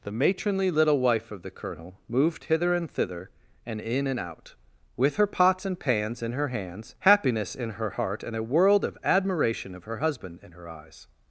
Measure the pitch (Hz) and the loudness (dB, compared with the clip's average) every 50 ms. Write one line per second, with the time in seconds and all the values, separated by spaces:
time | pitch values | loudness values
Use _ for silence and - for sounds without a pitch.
0 | _ 104 104 117 135 175 196 - - 208 196 190 190 185 160 151 156 151 147 135 | _ -6 -2 0 0 0 0 0 -2 -2 -2 0 -2 0 2 2 4 4 4 4
1 | 127 123 117 110 - - 107 92 87 95 - - - 98 87 82 82 90 92 _ | 4 2 2 2 -2 -6 -12 -10 -10 -12 -10 -8 -8 -6 -6 -6 -10 -14 -14 _
2 | _ - 113 127 143 165 160 - - - 160 156 170 175 175 175 175 - _ - | _ 0 2 2 2 2 0 -4 0 0 0 2 2 0 0 0 -2 -4 _ -2
3 | 113 87 90 85 92 - _ - - _ _ _ _ 120 110 110 92 113 117 135 | -2 -2 -2 -10 -10 -12 _ -20 -20 _ _ _ _ -8 -6 -6 -4 -2 -2 0
4 | 139 135 131 113 92 87 80 - _ - - _ - _ - _ _ _ _ - | 0 -2 -2 -2 -4 -6 -8 -12 _ -20 -20 _ -20 _ -20 _ _ _ _ 2
5 | 123 147 147 - 208 202 - - 180 185 185 - - 196 180 - - 147 117 107 | 2 2 4 2 0 0 4 4 4 4 4 2 -4 -6 -6 -2 0 0 2 2
6 | 107 107 120 - 117 113 120 135 147 131 127 110 95 90 87 98 120 - - _ | 0 -2 -4 -4 -4 -4 -2 -2 -2 -2 -2 -4 -4 -4 -8 -10 -12 -12 -18 _
7 | - 185 208 202 - 131 113 110 104 - - - 123 113 104 110 113 101 - - | 6 6 6 6 4 0 2 2 -2 -4 -4 -6 -6 -6 -4 -4 -4 -2 0 -2
8 | 113 95 101 - - 117 113 113 113 113 127 165 185 196 208 202 151 104 90 - | -2 -2 -2 -4 -4 -4 -4 -4 -2 2 4 4 6 6 6 4 2 0 -4 -4
9 | - 135 165 196 185 196 185 165 131 117 110 - - 98 90 90 - 113 113 104 | 0 2 2 2 2 0 0 2 2 0 0 -2 -6 -8 -10 -10 -8 -8 -4 -2
10 | 139 160 143 - - 90 85 85 - 92 80 87 85 85 82 78 76 78 - - | -2 -2 -2 -2 -8 -10 -10 -12 -16 -16 -14 -12 -10 -10 -10 -10 -12 -16 -18 -20
11 | - _ _ _ _ _ | -20 _ _ _ _ _